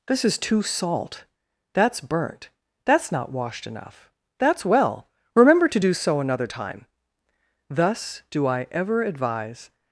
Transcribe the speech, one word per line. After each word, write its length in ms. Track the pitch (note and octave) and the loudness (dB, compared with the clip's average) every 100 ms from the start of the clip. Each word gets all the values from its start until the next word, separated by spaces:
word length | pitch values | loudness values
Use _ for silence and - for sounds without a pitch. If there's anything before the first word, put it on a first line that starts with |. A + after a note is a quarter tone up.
| - | -2
"This 180 | C4 | 0
is 140 | A3 - | 0 -2
too 240 | - A3 | 0 0
salt, 600 | G3 - F3 D3+ - - - _ _ _ _ | 0 -4 -2 -4 -6 -12 -20 _ _ _ _
that's 260 | - A#3 - | 0 0 0
burnt, 480 | C3 E3 C3+ - - _ _ _ | -4 -4 -4 -8 -20 _ _ _
that's 260 | - D#4 - | 2 2 2
not 200 | D3 B2 | -4 -4
washed 360 | C3 A#2 - A#2+ | -6 -6 -8 -12
enough; 440 | A2 - - _ _ _ _ | -12 -14 -20 _ _ _ _
that's 260 | C4+ - | 0 0
well; 420 | F#3 A#3 E3+ - - _ _ | 2 2 2 -2 -14 _ _
remember 320 | - B3+ F4 E4+ | 6 8 8 4
to 120 | A3 | 2
do 160 | F#3 | 2
so 280 | F3+ - D3 | 0 0 0
another 260 | C3+ B2 A#2+ | 0 -2 -4
time. 400 | - G2+ G2 C3 _ _ _ _ _ _ _ _ | -6 -10 -10 -18 _ _ _ _ _ _ _ _
Thus 540 | C#3 E3+ A#3 - - _ | 0 0 -2 -10 -16 _
do 160 | D3+ C3+ | -2 0
I 220 | B2+ B2+ | -2 -4
ever 320 | - F#3 A3+ | -6 -2 -2
advise 720 | A3 C#3+ B2 A2+ A2 B2 - _ _ | -4 -4 -4 -4 -8 -12 -20 _ _